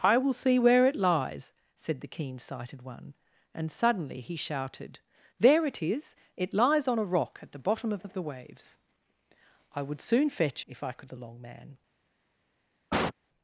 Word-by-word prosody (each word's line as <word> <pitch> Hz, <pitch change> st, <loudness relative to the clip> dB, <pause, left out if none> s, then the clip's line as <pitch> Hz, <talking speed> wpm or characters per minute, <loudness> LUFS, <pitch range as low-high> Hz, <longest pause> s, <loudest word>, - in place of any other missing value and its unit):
"I 225 Hz, -, +7 dB
will 265 Hz, +1 st, +2 dB
see 255 Hz, 0 st, +3 dB
where 250 Hz, +1 st, +7 dB
it 275 Hz, -, +1 dB
lies," 155 Hz, -, 0 dB, 0.2 s
said 155 Hz, -5 st, -5 dB
the 145 Hz, -, -10 dB
keen 130 Hz, -2 st, -8 dB
sighted 125 Hz, +2 st, -10 dB
one; 130 Hz, +2 st, -14 dB, 0.4 s
and 160 Hz, -1 st, -5 dB
suddenly 185 Hz, -, 0 dB
he 150 Hz, +7 st, -8 dB
shouted: 135 Hz, -4 st, -5 dB, 0.4 s
"There 290 Hz, +8 st, +7 dB
it 280 Hz, -, -3 dB
is; 225 Hz, -, -3 dB, 0.2 s
it 180 Hz, +1 st, -4 dB
lies 270 Hz, +6 st, +4 dB
on 245 Hz, -2 st, +2 dB
a 210 Hz, -4 st, -1 dB
rock 165 Hz, -10 st, 0 dB
at -, -, -17 dB
the 145 Hz, -2 st, -14 dB
bottom 220 Hz, +2 st, 0 dB
of 205 Hz, -2 st, -5 dB
of 200 Hz, 0 st, -14 dB
the 185 Hz, -, -4 dB
waves!" 135 Hz, -6 st, -12 dB, 1.0 s
"I 145 Hz, -, -4 dB
would 150 Hz, +1 st, -7 dB
soon 260 Hz, +6 st, +3 dB
fetch 160 Hz, -, -2 dB
if 125 Hz, -3 st, -17 dB
I 130 Hz, -, -5 dB
could 130 Hz, +1 st, -20 dB
the 130 Hz, -1 st, -13 dB
long 120 Hz, 0 st, -14 dB
man. 120 Hz, +3 st, -16 dB
165 Hz, 180 wpm, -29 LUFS, -, 1.0 s, I